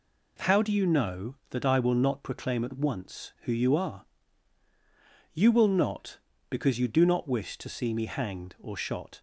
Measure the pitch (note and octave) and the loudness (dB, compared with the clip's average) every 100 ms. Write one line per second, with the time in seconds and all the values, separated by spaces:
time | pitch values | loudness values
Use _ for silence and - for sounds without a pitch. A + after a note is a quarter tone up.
0 | _ _ _ - F3 G3+ G#3+ G3+ F#3 D#3 | _ _ _ -6 2 2 2 2 4 2
1 | G2 F#2 G#2+ C3+ _ B2+ C3+ C3 A#2+ B2 | 2 -4 -8 -10 _ -2 2 2 2 2
2 | C3+ C3+ - C#3 C3+ A#2+ A#2+ C3 C#3+ G2+ | 0 -2 -8 -6 -4 -4 -4 -2 -4 -4
3 | F2+ - - _ - A#2 B2+ D3+ F#3 F#2+ | -10 -16 -18 _ -4 0 2 2 -2 -8
4 | _ _ _ _ _ _ _ _ _ _ | _ _ _ _ _ _ _ _ _ _
5 | _ _ _ D3+ A3 A#3 G#3 F#3+ A#2+ F#2+ | _ _ _ 2 4 6 4 4 0 -2
6 | - - _ _ _ A#2+ C#3 A#2 B2 D#3 | -12 -20 _ _ _ -2 0 0 0 4
7 | F3 F3 D3 A#2+ G2 - - - A#2+ A2+ | 4 2 -2 -4 -4 -12 -12 -4 -2 -2
8 | A2 - A2+ F2+ F2+ - A2 G2+ - G2 | -4 -4 -4 -6 -10 -12 -10 -8 -4 -6
9 | E2+ - | -8 -18